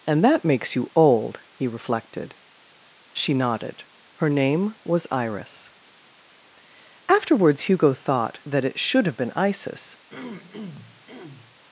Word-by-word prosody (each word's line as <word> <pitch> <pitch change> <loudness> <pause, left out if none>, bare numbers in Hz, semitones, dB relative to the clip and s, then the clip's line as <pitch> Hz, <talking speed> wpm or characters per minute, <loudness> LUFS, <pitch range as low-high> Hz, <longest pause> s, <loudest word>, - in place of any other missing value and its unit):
"And 155 +4 +3
that 300 - +4
makes 140 -7 +1
you 125 -1 -3
old," 145 -9 +4
he 130 - -4
reflected. 115 -1 -7 0.8
She 150 - 0
nodded. 120 -4 -3 0.3
Her 155 - 0
name 150 +10 0
was 170 0 -1
Iris. 115 -6 -6 1.4
Afterwards 250 - +4
Hugo 165 -8 +3
thought 130 -4 -3
that 140 -2 -1
it 135 - -4
should 260 0 +2
have - - -4
been 125 -3 -4
Isis. 200 +2 -4
145 Hz, 115 wpm, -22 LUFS, 125-175 Hz, 1.4 s, that